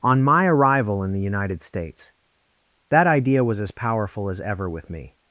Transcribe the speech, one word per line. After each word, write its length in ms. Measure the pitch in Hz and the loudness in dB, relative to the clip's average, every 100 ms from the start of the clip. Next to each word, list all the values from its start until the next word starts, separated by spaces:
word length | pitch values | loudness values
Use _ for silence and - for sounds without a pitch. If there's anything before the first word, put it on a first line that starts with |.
On 200 | 123 131 | 2 2
my 240 | 135 160 185 | 4 4 4
arrival 560 | 151 135 139 107 98 | 4 4 2 0 -2
in 100 | 95 | -2
the 80 | 98 | -2
United 400 | 98 101 98 90 | -2 -2 -4 -6
States, 500 | - 101 82 - - _ _ _ _ _ _ _ _ | -8 -8 -10 -14 -20 _ _ _ _ _ _ _ _
that 160 | 151 | 4
idea 380 | 175 151 127 135 | 4 2 2 2
was 180 | 120 104 | 2 -2
as 80 | 101 | -6
powerful 600 | - 120 113 101 - 98 | -6 -4 -2 -4 -6 -6
as 100 | 92 | -6
ever 260 | 104 98 92 | -6 -6 -6
with 220 | 80 - | -8 -10
me. 260 | 82 67 _ _ | -14 -14 _ _